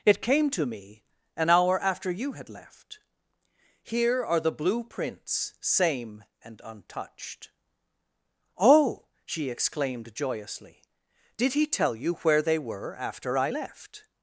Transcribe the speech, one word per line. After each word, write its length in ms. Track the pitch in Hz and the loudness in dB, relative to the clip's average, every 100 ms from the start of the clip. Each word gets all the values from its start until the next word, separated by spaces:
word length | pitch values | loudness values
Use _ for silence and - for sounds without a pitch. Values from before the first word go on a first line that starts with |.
It 160 | - 202 | 4 4
came 280 | - 294 302 | 2 2 2
to 140 | - | 0
me 380 | 135 107 98 107 _ _ _ | -2 -4 -12 -20 _ _ _
an 140 | - 165 | -2 4
hour 300 | 175 180 185 | 6 6 2
after 300 | 190 185 190 | 0 -2 -4
you 240 | 180 277 | -4 -6
had 160 | 147 - | -8 -12
left. 500 | 101 - - _ - _ _ _ _ _ _ _ _ | -14 -16 -20 _ -20 _ _ _ _ _ _ _ _
Here 420 | - 233 233 254 | -4 0 2 0
are 140 | 196 165 | 0 2
the 120 | 151 | 2
blue 320 | 123 160 233 | 0 0 0
prints, 720 | 233 - 147 98 - - - _ | -4 -6 -6 -6 -8 -6 -6 _
same 640 | - - 175 131 117 104 104 _ | -2 2 2 0 -8 -14 -20 _
and 180 | 120 110 | -18 -14
untouched." 880 | 113 110 - - 90 - - - - _ _ _ _ _ _ _ _ _ _ - | -14 -16 -12 -10 -10 -12 -16 -14 -20 _ _ _ _ _ _ _ _ _ _ 4
"Oh!" 500 | 202 302 269 123 _ _ | 8 8 6 -2 _ _
she 240 | - 165 139 | -10 -6 -4
exclaimed 680 | 120 - - 135 123 117 | -4 -6 -2 -2 -4 -10
joyously. 680 | - 139 113 104 - 104 - _ _ _ _ _ - | -6 -4 -4 -8 -14 -16 -20 _ _ _ _ _ -2
"Did 160 | 254 | 0
he 140 | 285 294 | 0 -2
tell 280 | - 151 | 2 0
you 200 | 113 147 | 0 -4
where 280 | 170 165 151 | 0 4 4
they 160 | 151 160 | 4 0
were 360 | 127 98 123 | -2 -6 -8
after 420 | 180 123 - 127 131 | -6 -8 -6 -2 0
I 140 | 139 | 0
left?" 580 | 285 - - - - _ _ | -2 -8 -12 -20 -20 _ _